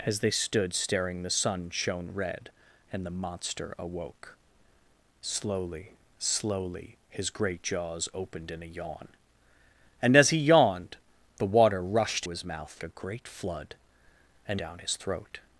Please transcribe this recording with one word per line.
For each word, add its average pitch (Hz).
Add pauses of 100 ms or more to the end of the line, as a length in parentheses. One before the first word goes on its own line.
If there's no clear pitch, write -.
As 107
they 110
stood 95
staring 90
the 90
sun 90
shone 90
red 95 (420)
and 95
the 87
monster 90
awoke. 87 (880)
Slowly, 92 (260)
slowly 92 (140)
his -
great 92
jaws 85
opened 90
in 82
a -
yawn, 82 (920)
and 123
as 143
he 160
yawned 135 (400)
the -
water 101
rushed 104
his 87
mouth 80
a 82
great -
flood 82 (720)
and 98
down 85
his -
throat. - (200)